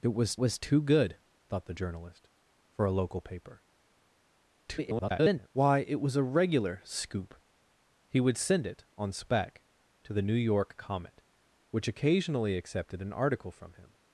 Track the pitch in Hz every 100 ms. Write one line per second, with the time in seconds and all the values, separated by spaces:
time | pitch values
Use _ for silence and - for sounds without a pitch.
0 | 120 110 113 - 123 - - 143 143 151
1 | 101 - _ _ _ 98 - 85 90 85
2 | 85 - _ _ _ _ _ - 101 95
3 | 92 92 - 90 - - _ _ _ _
4 | _ _ _ _ _ _ - - 143 220
5 | - - 160 180 - 127 139 139 - 143
6 | 139 135 131 143 180 147 95 92 - -
7 | - 101 92 - _ _ _ _ _ _
8 | _ 131 127 117 - 190 98 - _ -
9 | 101 - - 117 90 - _ _ _ _
10 | - 104 98 117 113 101 98 - - 95
11 | 90 _ _ _ _ _ _ 113 - -
12 | 143 185 175 135 107 92 - 95 - 90
13 | 98 - 139 131 95 - 87 90 90 _
14 | _